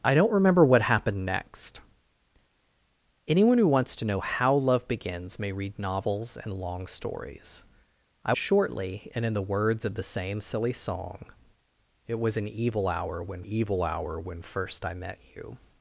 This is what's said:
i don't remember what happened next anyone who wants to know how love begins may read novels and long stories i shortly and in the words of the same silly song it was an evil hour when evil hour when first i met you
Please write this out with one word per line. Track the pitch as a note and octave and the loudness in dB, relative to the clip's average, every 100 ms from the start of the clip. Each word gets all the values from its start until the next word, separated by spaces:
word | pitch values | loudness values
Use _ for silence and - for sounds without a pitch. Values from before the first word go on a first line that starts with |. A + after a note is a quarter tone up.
i | B2 | 4
don't | C#3+ A3 | 4 4
remember | G3+ F#3+ F3+ | 6 6 8
what | C#3+ B2 | 8 8
happened | G#2+ A2 - G2+ F#2 | 6 2 2 -2 -2
next | F#2+ - - - - - _ _ _ _ _ _ _ _ _ _ _ _ _ - | -4 -6 -8 -8 -8 -20 _ _ _ _ _ _ _ _ _ _ _ _ _ 2
anyone | E3 A3 B3 | 4 6 6
who | F#3+ | 6
wants | C3+ B2+ - | 4 2 0
to | A2 | 0
know | G2 | 0
how | - - B2+ | -2 0 2
love | C#3+ C3 B2+ - | 4 4 2 0
begins | A#2 F#2+ F2 F#2 - | -4 -4 -6 -6 -4
may | G2+ | -4
read | G2 G2 - | -4 -6 -4
novels | G2 F#2+ G#2+ G2+ A2+ - | -4 -2 -2 -2 -4 -6
and | A2 | -6
long | F#2+ F2+ F2+ F2+ | -6 -6 -6 -6
stories | - - - - - - - - _ _ _ _ _ | -6 -6 -8 -10 -12 -10 -10 -14 _ _ _ _ _
i | - - | -2 -2
shortly | - G3 G3 A#2 F#2+ F#2+ - | 2 2 2 -4 -6 -8 -8
and | A#2+ A#2 | -4 -2
in | |
the | G#2 | -2
words | F#2+ G2+ A2 A2+ | -2 0 0 0
of | G#2 G#2 | -2 0
the | |
same | - G#2 F#2 G#2 | 0 0 -2 -2
silly | - A2+ A#2 | -2 0 -2
song | B2 - F2+ F2+ F#2 - _ _ _ _ _ _ _ - | -2 -2 -4 -8 -12 -18 _ _ _ _ _ _ _ -8
it | A2+ | -2
was | A2+ A2 | 0 0
an | G#2 | -4
evil | G#2+ A#2 G#2+ F#2+ | -2 -2 0 -2
hour | E2 E2+ F2 | -2 -4 -6
when | F2+ F2+ | -8 -10
evil | G2 A2 G#2 F#2 | -4 -2 0 0
hour | E2 D#2+ E2 D#2+ | 0 -2 -4 -6
when | E2+ E2 | -8 -10
first | - F#2+ F#2 - | -8 -6 -4 -4
i | F2 | -6
met | F2+ F2+ - - | -8 -10 -14 -18
you | - - B2 _ _ | -16 -16 -16 _ _